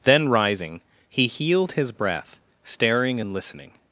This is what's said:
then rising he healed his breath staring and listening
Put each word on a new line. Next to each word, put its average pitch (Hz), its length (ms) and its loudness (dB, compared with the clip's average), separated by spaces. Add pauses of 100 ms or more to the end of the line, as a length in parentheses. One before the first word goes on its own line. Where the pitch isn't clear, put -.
then 143 260 6
rising 101 520 0 (260)
he 127 180 0
healed 175 460 -2
his 135 200 -4
breath 95 480 -6 (240)
staring 123 560 0
and 101 140 -6
listening - 400 -10 (200)